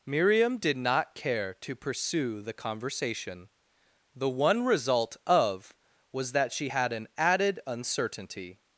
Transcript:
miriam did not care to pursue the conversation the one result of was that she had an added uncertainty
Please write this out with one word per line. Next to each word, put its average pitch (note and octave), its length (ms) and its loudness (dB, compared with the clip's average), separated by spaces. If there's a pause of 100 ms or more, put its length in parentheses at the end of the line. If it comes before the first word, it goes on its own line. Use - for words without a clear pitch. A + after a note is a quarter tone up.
miriam G#3+ 520 4
did D#3 200 0
not B2+ 360 0
care G#2+ 420 -2
to - 200 -8
pursue B2 680 -2
the A2 120 -10
conversation A2 960 -6 (680)
the C3 140 0
one D#3+ 360 2
result C3 500 2 (120)
of A2 480 2 (360)
was C3 200 -4
that C3+ 200 2
she C#3+ 180 -4
had B2 260 0
an A2 240 -6
added F#3 500 2
uncertainty G#2+ 920 -4 (160)